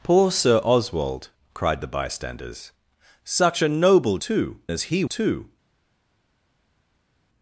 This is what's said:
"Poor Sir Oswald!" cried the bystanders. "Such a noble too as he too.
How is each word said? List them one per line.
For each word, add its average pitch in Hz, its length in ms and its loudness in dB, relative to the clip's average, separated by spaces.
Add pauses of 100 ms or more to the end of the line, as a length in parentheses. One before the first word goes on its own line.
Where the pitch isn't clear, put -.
"Poor 185 280 4
Sir 120 320 4
Oswald!" 82 640 0 (240)
cried 78 260 -2
the 69 60 -8
bystanders. 64 840 -10 (520)
"Such - 380 0
a 156 80 2
noble 151 480 4
too 113 540 -4
as - 140 -4
he 175 200 -2
too. 123 460 -4 (1900)